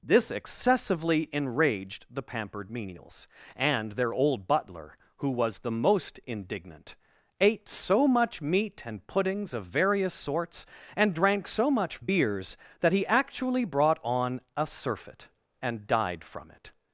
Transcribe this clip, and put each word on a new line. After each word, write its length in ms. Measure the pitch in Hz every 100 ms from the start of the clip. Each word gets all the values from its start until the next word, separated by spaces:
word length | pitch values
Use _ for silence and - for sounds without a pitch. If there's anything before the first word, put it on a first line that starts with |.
This 280 | 117 220 -
excessively 960 | 104 - - 247 254 - 170 165 160 160
enraged 720 | 147 135 117 156 101 95 - -
the 140 | 127
pampered 480 | - 117 101 104 95
menials, 580 | 120 98 87 - - - - -
and 380 | - 139 127 107
their 200 | 104 120
old 340 | 110 147 120 95
butler, 500 | 143 - 85 78 - _ _
who 120 | 143
was 300 | 120 117 -
the 120 | 120
most 480 | 113 147 202 - -
indignant, 760 | - 110 92 101 87 78 - - _ _ _ _
ate 260 | 202 226 -
so 400 | - - 208 285
much 340 | 240 233 -
meat 420 | 147 185 214 -
and 200 | 117 107 -
puddings 460 | 190 190 196 202
of 120 | 117
various 480 | 90 117 190 202 185
sorts, 520 | - - 151 170 - - - -
and 180 | - 208
drank 340 | 160 196 202 -
so 220 | - 269
much 360 | 254 180 -
beers, 520 | 123 190 117 101 92 - - -
that 120 | 165
he 140 | 196 196
actually 580 | 233 269 - 254 254
brought 340 | 220 139 151 160
on 380 | 120 123 123 127 _ -
a 100 | 156
surfeit, 640 | - 135 104 - - - _ _ _
and 260 | 127 113 104
died 360 | 113 98 87
from 260 | - - 78
it. 200 | - - _ _